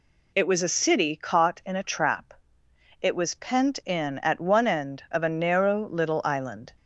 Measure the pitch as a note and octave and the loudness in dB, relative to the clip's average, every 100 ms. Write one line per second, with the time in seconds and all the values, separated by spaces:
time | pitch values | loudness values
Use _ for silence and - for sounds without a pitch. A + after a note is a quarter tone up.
0 | _ _ _ - E3+ F3+ F3 - - D#4+ | _ _ _ 0 2 0 0 0 2 2
1 | D3+ D#3 - F3 E3 - - F#3+ - - | 2 -4 0 4 4 0 -8 -6 -6 0
2 | D3 G#2+ - - _ _ _ _ _ _ | 0 0 -6 -20 _ _ _ _ _ _
3 | F#3+ C#3 F3 - - B3+ C#4 C4+ - F3 | -2 -2 -4 -6 -2 0 0 -2 -4 -4
4 | D3 C3+ - D3+ E3+ G#3+ A#3+ D#3+ C#3 C3+ | -2 -2 -2 -2 2 2 4 0 -4 -10
5 | - - E3 D#3+ E3+ F3+ G3 G#3 G#3+ E3+ | -6 -2 -2 0 2 4 2 0 -2 -2
6 | D#3+ D#3 D#3 C#3 C3 G#2 B2 _ | 0 0 0 -2 -4 -10 -16 _